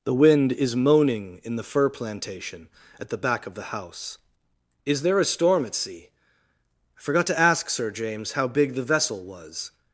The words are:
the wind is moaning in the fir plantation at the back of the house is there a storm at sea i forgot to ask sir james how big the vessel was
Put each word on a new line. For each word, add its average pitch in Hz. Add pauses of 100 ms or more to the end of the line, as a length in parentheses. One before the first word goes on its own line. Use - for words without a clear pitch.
the 131
wind 143
is 123
moaning 127
in 117
the 110
fir 139
plantation 101 (300)
at -
the 110
back 120
of 101
the 95
house - (680)
is 143
there 190
a 170
storm 170
at 104
sea 87 (920)
i -
forgot 165
to 160
ask 165
sir 110
james 110
how 135
big 131
the 131
vessel 123
was 87 (220)